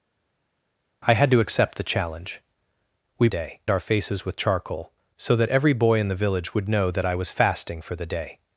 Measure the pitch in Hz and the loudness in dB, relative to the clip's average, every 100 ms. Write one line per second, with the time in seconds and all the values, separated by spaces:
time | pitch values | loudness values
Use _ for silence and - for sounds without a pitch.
0 | _ _ _ _ _ _ _ _ _ _ | _ _ _ _ _ _ _ _ _ _
1 | - 107 139 123 107 - 107 - - 101 | 0 2 4 4 4 2 0 -2 -4 -2
2 | 85 80 87 - _ _ _ _ _ _ | -4 -8 -12 -16 _ _ _ _ _ _
3 | _ _ 117 90 78 - - 95 - 107 | _ _ 0 0 -8 -8 -2 -2 0 -2
4 | - 98 95 - - 92 - 82 85 _ | 0 -4 -6 -2 -2 -2 -4 -10 -10 _
5 | _ _ - 117 113 135 151 123 113 110 | _ _ 0 2 4 2 2 4 4 2
6 | 104 92 104 92 82 107 98 107 92 90 | 0 0 0 -2 -2 -4 0 0 0 0
7 | 90 90 92 - 110 92 - 82 - 87 | -2 -2 -4 2 2 2 -6 -10 -8 -8
8 | 85 85 76 - _ | -6 -6 -8 -16 _